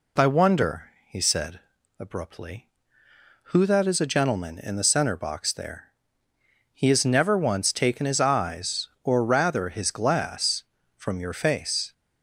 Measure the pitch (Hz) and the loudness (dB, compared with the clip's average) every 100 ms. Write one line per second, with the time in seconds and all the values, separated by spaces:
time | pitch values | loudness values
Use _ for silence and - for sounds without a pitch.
0 | _ - 139 143 190 180 87 87 - _ | _ 2 4 6 4 4 0 -2 -14 _
1 | _ 98 - 85 80 87 _ _ _ _ | _ -2 0 0 -4 -12 _ _ _ _
2 | 98 95 82 - 87 98 _ _ _ _ | -10 -8 -10 -12 -12 -12 _ _ _ _
3 | _ _ - _ - 180 196 202 190 180 | _ _ -20 _ 0 2 4 2 2 -2
4 | 147 143 139 104 85 90 - 101 98 147 | 0 0 0 -2 -6 -10 -8 -2 2 2
5 | 143 85 80 76 - - 82 80 - _ | 0 -2 -6 -6 -6 -6 -10 -12 -20 _
6 | _ _ _ _ _ _ _ _ 135 135 | _ _ _ _ _ _ _ _ 4 4
7 | 131 127 175 202 143 98 - - 127 120 | 4 4 4 2 2 2 0 2 0 0
8 | 139 135 135 135 87 85 92 - - _ | -2 0 2 2 -2 -6 -8 -8 -10 _
9 | - 123 113 127 170 127 90 107 92 - | 0 0 2 2 2 -2 -4 -4 -6 -2
10 | 117 160 - - - - _ _ _ _ | 0 0 -4 -4 -4 -4 _ _ _ _
11 | - 92 90 - 156 113 - - - _ | -6 -4 -6 -2 -2 -2 -4 -6 -6 _
12 | _ _ | _ _